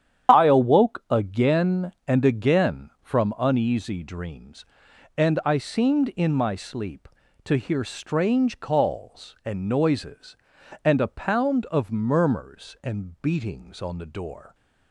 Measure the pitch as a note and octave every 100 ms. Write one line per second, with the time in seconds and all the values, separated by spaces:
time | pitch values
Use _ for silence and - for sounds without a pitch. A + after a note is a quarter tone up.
0 | _ _ - D3 E3 C3+ B2 D#3+ A#3 -
1 | _ A#2 G2 G2+ B2 D#3+ F3+ F#3 F3+ _
2 | - B2+ C3+ A2+ A2+ F3 D#3+ C#2 C2+ _
3 | - B2+ G#2 A2 C3 C3 A2+ A#2+ - F#2
4 | D#2+ F2 F2 C2+ B1+ - - _ _ -
5 | - - D#3+ D3+ D3 D3+ - - B3 D4
6 | C4+ - E3+ C#3+ A#2 G2 - B2 G2+ C#2+
7 | _ _ _ _ - C#3+ - D3+ A#2 -
8 | - D#3 F#3+ B3 B3+ - - D3+ A2 D2
9 | G2 - - _ A2+ G2 F#2+ C3 D#3+ C3+
10 | D#2+ - - - _ _ - - D3+ C#3+
11 | A#2 - - A3 C#4 C4+ - D#3 G#2+ G#2+
12 | A2 D#3 E3 F#2+ C2 C#2 - - B2+ G#2
13 | F#2 F2 D3 E3 A2+ C#2 F2 - F2+ F2
14 | D#2+ G2 E2+ - - _ _ _ _